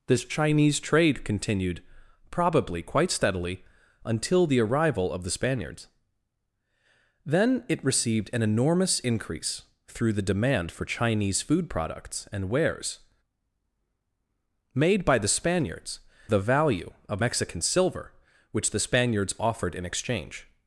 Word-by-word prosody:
This 125 -1 +2
Chinese 150 -2 +3
trade 150 -3 +3
continued 95 -4 -3 0.5
probably 170 - +1
quite - - +1
steadily 90 -1 -1 0.4
until 170 +11 +2
the 130 -4 +3
arrival 120 - +1
of 90 - -7
the 90 - -6
Spaniards. 120 +5 -3 1.4
Then 220 - +2
it 160 - -1
received 120 -6 +1
an 120 - -1
enormous 165 - +3
increase 115 -4 -3 0.2
through 115 -2 -1
the 105 0 -2
demand 100 -2 0
for - - -8
Chinese 105 -5 0
food 160 +2 0
products 80 -2 -6
and 95 -2 -6
wares - - -1 1.8
made 175 +7 +3
by - - +5
the 105 -2 -2
Spaniards, 150 - 0 0.3
the 105 -2 +3
value 130 - +1 0.2
of - - -3
Mexican 85 - -1
silver 180 - +1 0.4
which - - +1
the - - -2
Spaniards 110 -6 +1
offered 110 -4 -2
in 90 - -8
exchange. 90 - -5
115 Hz, 125 wpm, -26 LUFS, 100-150 Hz, 1.8 s, by